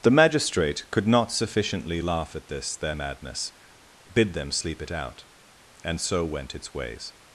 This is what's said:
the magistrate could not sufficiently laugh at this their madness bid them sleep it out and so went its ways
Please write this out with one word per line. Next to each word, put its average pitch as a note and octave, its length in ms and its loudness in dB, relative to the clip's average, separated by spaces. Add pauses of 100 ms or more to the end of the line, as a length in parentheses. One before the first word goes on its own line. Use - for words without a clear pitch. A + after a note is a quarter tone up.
the A#2+ 80 8
magistrate D3 760 4
could G#2 180 2
not A#2 240 4
sufficiently G2 680 -2
laugh E2 360 -2
at D#2 120 -10
this - 300 -8
their D#2 180 -4
madness C#2 600 -8 (600)
bid G#2+ 220 4
them C#2+ 180 -6
sleep D#2+ 300 -4
it D2+ 100 -8
out D2 320 -8 (580)
and E2 180 -4
so F2 240 0
went D2 300 -6
its - 200 -12
ways B1+ 400 -10 (200)